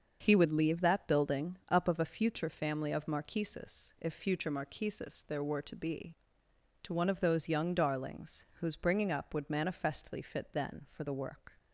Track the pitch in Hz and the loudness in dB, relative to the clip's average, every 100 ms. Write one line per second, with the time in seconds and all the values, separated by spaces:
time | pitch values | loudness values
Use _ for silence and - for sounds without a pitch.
0 | _ _ - 208 165 156 156 170 175 196 | _ _ 6 8 8 6 2 4 4 2
1 | - 147 147 139 160 185 - 175 175 165 | 4 4 4 0 -2 -8 2 2 4 0
2 | 160 - 220 - 156 - 156 151 151 151 | -2 0 0 0 -6 -4 -4 -2 -2 -2
3 | 151 147 - 214 208 - - - - _ | -2 -4 -2 -4 -4 -8 -10 -10 -12 _
4 | 165 - - 180 156 143 143 - 214 - | -8 -4 -2 -2 -2 -4 -6 -6 -6 -4
5 | - - - 147 147 147 - - 160 160 | -10 -10 -6 -4 -2 -4 -6 -6 -6 -6
6 | 165 - _ _ _ _ _ _ - 170 | -8 -18 _ _ _ _ _ _ -6 0
7 | 175 180 175 165 160 151 170 175 147 135 | 0 2 2 2 2 0 0 2 2 0
8 | 131 - 156 - - - 165 - 175 196 | -6 -10 -10 -12 -12 -6 -6 0 0 2
9 | 202 147 - 156 143 151 160 - 156 151 | 0 -2 -4 -6 -2 0 0 0 -2 -2
10 | - - - - - 147 131 - 143 - | -8 -10 -6 -8 -4 -4 -4 -8 -16 -10
11 | 143 135 135 131 - - _ | -6 -6 -6 -10 -20 -20 _